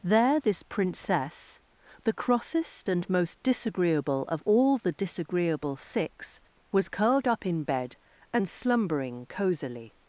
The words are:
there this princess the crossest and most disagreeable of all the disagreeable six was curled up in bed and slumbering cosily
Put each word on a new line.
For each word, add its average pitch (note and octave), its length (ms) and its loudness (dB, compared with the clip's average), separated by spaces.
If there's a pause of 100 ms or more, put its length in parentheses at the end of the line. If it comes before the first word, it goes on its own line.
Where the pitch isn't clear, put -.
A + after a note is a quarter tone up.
there A#3 360 4
this G#3 240 0
princess - 960 -2 (440)
the A3+ 80 2
crossest - 760 0
and F3+ 220 0
most F3+ 320 0
disagreeable D#3+ 840 0
of D#3+ 180 -4
all B3+ 320 4
the F3 140 -2
disagreeable E3+ 840 -2
six - 640 -6 (320)
was F#3+ 160 2
curled B3+ 400 2
up A#3 180 -2
in E3 180 0
bed B2+ 340 -2 (340)
and G3 160 0
slumbering D3 760 -2
cosily B2+ 680 -4 (160)